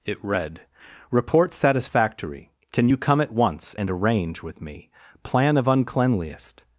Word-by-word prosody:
It - - -6
read: - - -4 0.5
Report 160 +9 +2
satisfactory. 110 - -1 0.2
Can 120 0 +2
you 135 +2 +4
come 145 +2 +2
at 150 -6 -1
once 120 +1 -1
and 100 -2 -4
arrange 90 -3 -2
with 80 - -13
me 75 -2 -15 0.3
plan 140 +3 +2
of 130 -1 +2
uncleanliest? 125 - -1
120 Hz, 140 wpm, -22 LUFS, 95-135 Hz, 0.5 s, you